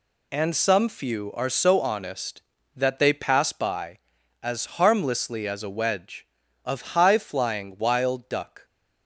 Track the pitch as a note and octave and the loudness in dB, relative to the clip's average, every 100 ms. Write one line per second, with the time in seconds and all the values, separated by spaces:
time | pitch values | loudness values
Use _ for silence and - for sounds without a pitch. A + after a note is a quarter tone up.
0 | _ _ _ C#3+ D#3+ D#3+ - F#3+ A3+ - | _ _ _ -4 -2 0 4 4 2 -4
1 | C3 A2 G#2 G#2+ B2+ - F3+ F#3+ C3 G#2 | -4 -4 -4 -6 -4 2 4 4 0 -4
2 | F#2+ F#2+ - - _ _ _ C3 C3+ C3+ | -6 -10 -12 -14 _ _ _ -2 -2 2
3 | D3 C#3+ - C3+ - - G#2+ F2+ E2+ - | 2 2 2 2 2 -2 -4 -4 -8 -14
4 | _ _ _ _ A#2+ A#2+ - - F#3+ A3+ | _ _ _ _ -8 -6 -8 2 4 4
5 | C#3+ B2 - A#2 G2+ G2+ G#2 G2+ A2+ G2+ | 0 -2 -4 -4 -4 -6 -8 -4 -2 -4
6 | F#2 - _ _ _ _ - C3+ - F3 | -10 -20 _ _ _ _ -8 -6 -2 4
7 | F3+ G#3+ - C#3+ A#2+ G#2+ G2 G2 A2+ B2 | 6 4 0 -2 -2 -2 -8 -2 0 2
8 | B2+ B2+ _ G#2+ F2 - _ _ _ _ | 0 -2 _ -6 -6 -16 _ _ _ _